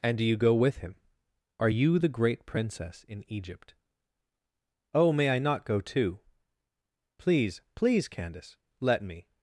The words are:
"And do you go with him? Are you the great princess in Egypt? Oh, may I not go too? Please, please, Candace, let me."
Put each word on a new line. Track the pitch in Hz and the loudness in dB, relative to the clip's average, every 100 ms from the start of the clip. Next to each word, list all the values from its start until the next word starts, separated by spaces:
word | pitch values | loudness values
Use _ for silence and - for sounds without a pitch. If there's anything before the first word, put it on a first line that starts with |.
"And | 120 117 | -2 0
do | |
you | 113 110 | 0 4
go | 117 | 4
with | 117 131 - | 4 2 0
him? | 87 - _ _ _ _ _ - | -14 -16 _ _ _ _ _ -2
Are | 113 | 0
you | 110 147 170 | 4 4 4
the | 165 | 0
great | 117 117 117 - | 2 0 0 -6
princess | 120 113 - 82 - | -4 -4 -8 -14 -14
in | - 101 - | -16 -16 -10
Egypt? | 107 90 - - _ _ _ _ _ _ _ _ _ _ _ _ | -10 -10 -16 -20 _ _ _ _ _ _ _ _ _ _ _ _
Oh, | 151 170 | 2 4
may | 147 143 | 4 2
I | 127 | 2
not | 143 139 | 0 -2
go | - 104 | -2 -4
too? | - 139 101 92 _ _ _ _ _ _ _ _ _ _ | -2 -2 -2 -4 _ _ _ _ _ _ _ _ _ _
Please, | - 165 107 - _ | 0 0 0 -4 _
please, | - 240 226 - | -2 0 0 -2
Candace, | - 85 82 - - _ _ | -10 -10 -12 -18 -20 _ _
let | 127 117 | -2 -2
me." | 98 85 _ _ | -4 -14 _ _